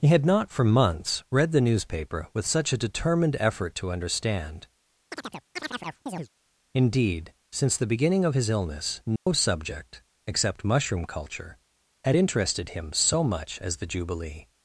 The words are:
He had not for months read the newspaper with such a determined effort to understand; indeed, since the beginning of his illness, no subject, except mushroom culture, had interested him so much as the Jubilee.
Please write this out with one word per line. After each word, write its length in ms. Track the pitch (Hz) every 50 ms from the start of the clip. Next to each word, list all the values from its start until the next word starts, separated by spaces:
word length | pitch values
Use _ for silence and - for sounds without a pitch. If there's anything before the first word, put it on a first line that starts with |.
He 60 | -
had 180 | 143 165 165 139
not 240 | 170 190 214 220 -
for 160 | - - 123
months 580 | 107 110 131 131 92 80 80 - - - - - _
read 220 | 127 135 156 165
the 100 | 160 143
newspaper 640 | 127 117 113 101 - - - 80 78 - - 80 78 - _
with 120 | 107 101
such 260 | - - 160 151 -
a 60 | 135
determined 580 | 113 - 107 - - - 165 170 170 170 156 139
effort 380 | - 107 110 - - 95 82 -
to 160 | - - 92
understand; 760 | 90 90 87 85 - - - 113 104 92 78 78 78 82 - _ _ _ _ _ _ _ _ _ - - - 220 - 151 _ _ _ 359 294 302 247 233 170 165 - _ _ 262 190 165 147 - _ _ _ _ _ _ _ _ _
indeed, 600 | 131 127 117 104 131 120 101 87 82 82 - _ _ _ _
since 260 | - - 139 127 -
the 160 | - 127 104
beginning 320 | 117 117 143 165 185 190 185
of 100 | 165 131
his 160 | 131 117 107
illness, 520 | 113 104 92 80 71 71 - - - - _
no 280 | 117 110 - _ 185 165
subject, 680 | - - 110 90 78 78 - - 78 - _ - - _ _ _ _ _
except 380 | - - - - 101 95 - -
mushroom 400 | 101 113 139 - - 104 90 82
culture, 540 | - - 87 78 - - - 85 85 - _ _ _ _ _ _ _ _ _ -
had 100 | 135 139
interested 560 | 170 190 185 - 117 95 - - - 87 -
him 240 | - 90 80 78 -
so 300 | - - - 151 165 165
much 340 | 127 95 82 - - - -
as 180 | - 92 -
the 100 | - 98
Jubilee. 580 | 85 - 90 85 82 87 82 82 78 76 80 - _ _ _